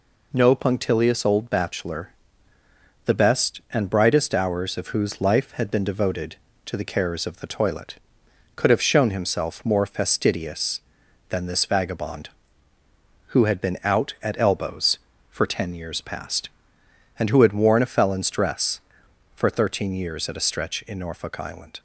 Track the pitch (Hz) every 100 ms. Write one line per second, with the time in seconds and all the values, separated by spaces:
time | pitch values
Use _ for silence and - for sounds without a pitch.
0 | _ _ _ 131 123 135 135 123 - 113
1 | 120 117 107 104 117 98 87 - 87 80
2 | 92 _ _ _ _ _ _ _ _ _
3 | - 107 107 131 - - _ 120 98 107
4 | 113 147 - 98 92 87 92 - - 107
5 | 104 - 98 113 - - 107 110 98 98
6 | 101 87 78 - _ _ - 101 101 -
7 | 90 85 87 - - - 101 78 - -
8 | _ _ _ _ _ - 131 120 - 151
9 | 120 95 87 - 82 - 117 104 101 -
10 | 98 - 117 90 80 76 - - _ _
11 | _ _ _ 92 90 90 - 98 92 85
12 | 76 78 - _ _ _ _ _ _ _
13 | _ _ _ 135 107 95 95 87 101 101
14 | - - 107 - 107 90 78 71 - -
15 | _ _ _ - 101 - 90 85 82 78
16 | - - - - - _ _ _ _ _
17 | _ - 107 131 110 101 110 113 123 -
18 | 98 95 92 - 92 - - - _ _
19 | _ _ _ - 110 - 104 - 98 92
20 | 87 78 - 76 - - 80 - - 98
21 | 87 85 85 - 82 87 82 -